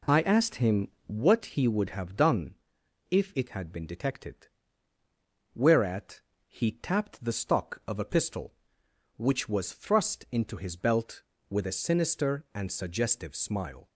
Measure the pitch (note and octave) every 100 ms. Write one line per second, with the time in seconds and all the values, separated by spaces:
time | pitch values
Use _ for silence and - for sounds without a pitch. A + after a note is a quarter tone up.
0 | - D3+ F3 A3 A3+ - A#2 G#2 G2 _
1 | - G#2+ C#3 A3+ - - B2 G#2+ G2 G#2
2 | F#2 G2+ D#3 A2+ D2 - _ _ _ _
3 | _ F#3+ F#3+ C3+ B2 G2+ E2 E2+ D#2+ D2
4 | C#3 - - - - _ _ _ _ _
5 | _ _ _ _ _ A2 C#3 D3+ F#2+ F#2+
6 | - - _ _ _ - A2+ - - F#3+
7 | G#3 - A#2 - - C3 - - - G#2
8 | G2+ E3+ E3 - - _ _ _ _ _
9 | _ - A#2+ C3 - G2+ F2+ - - G#3
10 | - - - A#2+ A2 - F2+ E2+ A#2 A2+
11 | A2+ - _ _ _ G2+ F#2 - - E3+
12 | E3+ - C#3 C#3+ - G2+ F#2+ - F2+ F2+
13 | A#2 - D#2+ - - G2+ E2 B1+ -